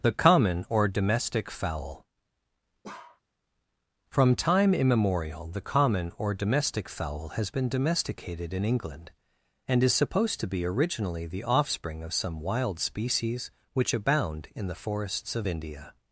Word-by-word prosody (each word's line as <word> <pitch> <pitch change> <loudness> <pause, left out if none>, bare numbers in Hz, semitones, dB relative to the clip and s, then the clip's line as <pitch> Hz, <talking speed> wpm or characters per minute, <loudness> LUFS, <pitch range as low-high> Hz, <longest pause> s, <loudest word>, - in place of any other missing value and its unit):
THE 120 - +5
COMMON 105 - +5
OR 110 -2 +3
DOMESTIC 105 +4 0
FOWL. 80 -2 -6 2.0
From 125 -2 +5
time 190 +8 +4
immemorial, 95 - +1
the 90 +4 -6
common 100 -8 +1
or 105 -1 -2
domestic 105 +1 0
fowl 75 0 -7
has 110 -4 -2
been 130 +2 -1
domesticated 125 - -2
in 95 +2 -2
England, 85 - -3 0.6
and 125 -1 +3
is 130 - +5
supposed 220 +4 +2
to - - -3
be 95 -2 -3
originally 90 - -1
the 95 +4 -7
offspring 115 - 0
of 80 - -6
some 80 -4 -1
wild 95 +3 -2
species 115 +4 -1 0.2
which 130 -2 +1
abound 110 - 0
in 100 -4 -5
the 90 -1 -7
forests 105 -2 -4
of 115 -4 -2
India. 80 -4 -7
105 Hz, 140 wpm, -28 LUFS, 85-125 Hz, 2.0 s, THE